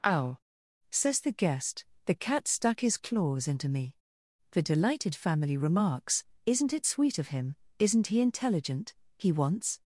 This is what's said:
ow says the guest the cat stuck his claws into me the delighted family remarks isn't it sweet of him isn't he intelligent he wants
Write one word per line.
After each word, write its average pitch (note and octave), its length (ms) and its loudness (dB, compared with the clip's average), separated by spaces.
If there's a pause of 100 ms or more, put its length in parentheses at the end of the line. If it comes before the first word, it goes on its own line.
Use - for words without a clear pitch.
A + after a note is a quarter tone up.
ow C#3 360 0 (500)
says - 320 0
the C#4+ 100 -2
guest D3 540 -2 (200)
the F#3 100 2
cat C#4 320 -2
stuck - 320 0
his A#3+ 180 0
claws C#3+ 500 -2
into C#3+ 220 -2
me C3+ 260 -4 (560)
the E3 120 2
delighted E3+ 500 0
family D3+ 440 0
remarks D#3 680 0 (220)
isn't B3+ 280 2
it D#4 140 -4
sweet C#4+ 340 0
of D3 100 -4
him C3+ 280 -4 (220)
isn't G#3+ 280 4
he A3+ 140 2
intelligent G#3+ 720 -2 (220)
he F3+ 160 2
wants D3+ 480 -2 (160)